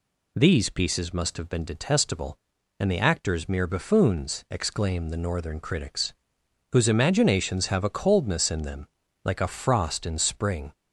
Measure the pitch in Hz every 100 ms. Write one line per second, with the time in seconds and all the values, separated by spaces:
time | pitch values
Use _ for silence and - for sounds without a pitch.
0 | _ _ _ 101 143 151 92 - 87 -
1 | 85 87 85 - 85 85 78 76 - 147
2 | - 85 69 - _ _ _ _ 101 87
3 | 120 165 104 85 80 92 90 92 - 220
4 | 151 85 69 - - - - - 101 90
5 | 80 82 85 87 80 78 - 80 71 -
6 | - - _ _ _ _ _ 127 113 110
7 | 143 190 214 95 - 92 - 95 101 -
8 | 190 208 120 82 - 78 73 71 76 _
9 | _ _ 101 95 92 - - 120 80 -
10 | 87 80 - - 104 82 71 _ _